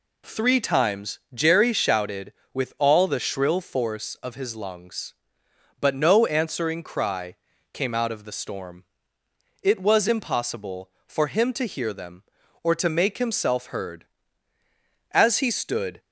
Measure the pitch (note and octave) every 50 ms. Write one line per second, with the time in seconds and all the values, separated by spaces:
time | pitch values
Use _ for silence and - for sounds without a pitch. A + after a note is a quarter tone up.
0 | _ _ _ _ _ - - - A3 B3 C4 B3+ - - F3 C#3 B2 G#2+ G2+ G2+
1 | G2+ - - - _ _ C3 A#2 D3 D#3+ F3 G3 A3+ A#3+ A3 - - - A#2+ A2
2 | G#2 G#2 G2+ G2 G2 G#2+ _ _ _ _ _ C3 B2+ - - _ C#3+ C#3 D3+ F3
3 | F#3+ F3+ D3 B2+ - - - C3+ C#3 C#3+ E3+ F#3 - - - C3+ A#2+ A2+ G#2+ G#2+
4 | - - - _ - B2+ A#2 C#3 C3+ A#2+ A2+ A2 G#2 F#2+ F2+ F2 F2+ F2+ - -
5 | - - _ _ _ _ _ _ _ _ _ _ _ _ _ _ - C#3 C3+ C3+
6 | D3+ D#3+ G3 A3 A#3 D#3+ D3+ D3+ E3 D#3+ - - E3+ D#3+ D#3+ E3 D#3 - - C#3+
7 | A#2 G2+ F#2+ F#2 F2+ F2+ F#2+ _ _ _ _ _ _ _ - - C#3 B2 A#2 A#2
8 | A#2 A#2 A2+ G#2+ G#2 G#2+ - - - - G2+ G2 F#2 F2+ F2 F2+ _ _ _ _
9 | _ _ _ _ _ _ _ _ _ _ _ _ - F#3+ A3 G3 F#3 G3+ A3 A3
10 | F3+ G#3+ A#3 A3 - - D3 A#2+ A#2+ - - A2 G2+ G2 F#2 F#2 F#2 _ _ _
11 | _ _ - - D3+ C#3 B2+ G#3 A#3 B3+ A#3+ - C4 G3 - C#3 A#2+ A2 G2+ F#2+
12 | F2+ F2 F2+ F2+ _ _ _ _ _ _ _ _ _ E3 E3 E3 - E3+ D#3 E3
13 | F#3 G#3 G3 - B3 A#3 G#3+ - - C#3 B2+ B2 - - - A2+ F#2+ F2 E2+ -
14 | - _ _ _ _ _ _ _ _ _ _ _ _ _ _ _ _ _ _ _
15 | _ _ - D#3+ G#3 A#3 A3 - C4+ B3 G#3+ - - - C3 A2 G2 F#2 F2 -
16 | _ _